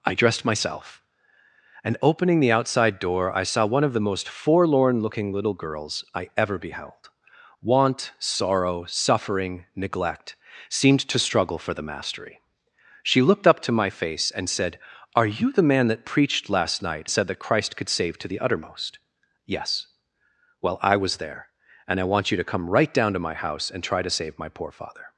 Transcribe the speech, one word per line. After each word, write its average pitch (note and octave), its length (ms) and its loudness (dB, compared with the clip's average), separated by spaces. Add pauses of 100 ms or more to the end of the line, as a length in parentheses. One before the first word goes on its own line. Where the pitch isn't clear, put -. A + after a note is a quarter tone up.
"I F#2+ 80 0
dressed - 320 2
myself - 580 -4 (800)
and A2+ 180 -2
opening E3 380 4
the B2+ 120 4
outside A2+ 480 2
door F#2 360 0
I F#2+ 80 0
saw A2 220 0
one B2+ 180 2
of C#3 100 0
the A#2 60 0
most G#2 300 -2
forlorn C#3+ 720 4
looking G#2+ 320 -4
little G2+ 220 -2
girls D2+ 580 -10
I F2+ 240 -8
ever G2+ 220 0
beheld. D#2 500 -14 (500)
Want, C3 600 2
sorrow, F2+ 680 0
suffering, F#2 800 -2 (100)
neglect, F#2 600 -6 (340)
seemed C#3 320 4
to - 160 -4
struggle F2+ 400 0
for F2 160 -6
the E2 80 -8
mastery. - 580 -12 (600)
She - 220 4
looked F#3+ 240 6
up E3 140 8
to - 100 -2
my A2 180 4
face D#2+ 420 -4
and F#2+ 180 -4
said: F2+ 300 -4 (360)
"'Are A#2 120 6
you D3+ 240 0
the G#3 120 4
man C3+ 240 4
that A2+ 180 -2
preached - 440 0
last F2+ 320 0
night D#2+ 280 -6
said G2+ 180 0
that F#2+ 120 -8
Christ - 380 -2
could - 120 -8
save E2+ 300 -2
to - 80 -12
the F2+ 120 -6
uttermost?' - 580 -4 (480)
"'Yes.' - 420 -6 (720)
"'Well, F#2 200 -2
I G2 160 4
was G2 200 -2
there, D2 300 -12 (400)
and F#2 120 -2
I F#2 40 0
want G2 280 2
you G#2 60 0
to F2+ 60 -2
come F2 260 -4
right C3+ 240 4
down A2 200 2
to F#2 60 -2
my E2 140 -4
house D2+ 380 -6
and F2+ 120 -10
try F#2 180 -2
to F2+ 80 -4
save D#2+ 300 -6
my D#2+ 100 -6
poor D#2+ 220 -10
father.' - 340 -16 (120)